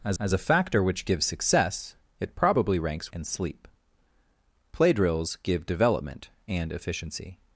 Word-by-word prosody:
As 100 -3 -1
as 100 -1 -2
a 95 - +4
factor 155 - +3
which 95 0 -1
gives 90 -6 +2
success, - - +1 0.3
it - - -6
probably 95 -3 +3
ranks 80 0 -5
and 80 -3 -9
sleep. - - -6 1.0
Play 170 +1 +5
drills 80 - 0
give 90 -3 -3
development 75 -5 0 0.2
and 85 -3 -3
efficiency. 90 -1 -7
90 Hz, 145 wpm, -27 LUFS, 80-100 Hz, 1.0 s, Play